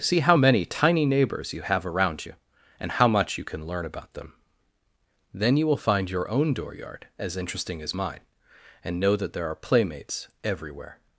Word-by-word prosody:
See 175 Hz, -2 st, +3 dB
how 175 Hz, +3 st, +7 dB
many 135 Hz, -, +6 dB
tiny 155 Hz, -, +3 dB
neighbors 135 Hz, -2 st, +1 dB
you -, -, -8 dB
have 95 Hz, -1 st, -1 dB
around 90 Hz, -3 st, -1 dB
you, -, -, -13 dB, 0.5 s
and -, -, -6 dB
how 125 Hz, -, +5 dB
much 105 Hz, -4 st, +1 dB
you -, -, -8 dB
can 80 Hz, -, -9 dB
learn 90 Hz, +1 st, -5 dB
about 80 Hz, -, -11 dB
them. -, -, -13 dB, 1.0 s
Then 110 Hz, +8 st, +3 dB
you 155 Hz, -, +3 dB
will 150 Hz, -2 st, +2 dB
find 100 Hz, -4 st, 0 dB
your 90 Hz, 0 st, -3 dB
own 140 Hz, +6 st, +2 dB
dooryard 120 Hz, -, -10 dB
as 95 Hz, -2 st, -6 dB
interesting 90 Hz, -2 st, -5 dB
as 75 Hz, -, -4 dB
mine 95 Hz, -4 st, -5 dB, 0.6 s
and 85 Hz, 0 st, -5 dB
know 100 Hz, +2 st, +3 dB
that 100 Hz, -, -4 dB
there 85 Hz, -2 st, -5 dB
are 80 Hz, -, -5 dB
playmates 95 Hz, -, -1 dB, 0.2 s
everywhere. -, -, -7 dB
100 Hz, 190 wpm, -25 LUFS, 90-135 Hz, 1.0 s, how